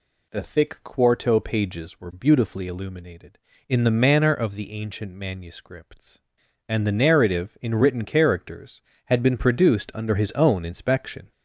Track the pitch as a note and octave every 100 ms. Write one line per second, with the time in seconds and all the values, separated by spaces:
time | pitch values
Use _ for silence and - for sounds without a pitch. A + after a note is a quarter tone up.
0 | _ _ _ G#2+ - D3+ D3+ - - -
1 | B2 A#2+ B2 A2 - A2 G2 F2+ D#2 -
2 | F2 F2+ C3+ D3 G#2+ F#2+ F2+ F2+ G2 F2+
3 | F2 E2+ - _ _ _ _ B2 A#2 A2+
4 | B2+ D3 D#3 D3+ A2 G2+ G#2 G#2 G#2+ -
5 | G#2 F#2 G2 F#2+ F2 - _ F2 D#2+ -
6 | - - _ _ _ _ - A2+ G#2 G2+
7 | D3 D#3+ A2 F2 F2+ _ A#2 A2+ C3+ B2
8 | G#2 D3+ D#3 F2+ - F2 - - _ _
9 | _ B2 B2+ B2 B2+ A#2+ F3+ G#2+ - -
10 | A2+ G2+ G#2+ B2+ D3+ F#2+ E2 E2+ - C3
11 | - - - _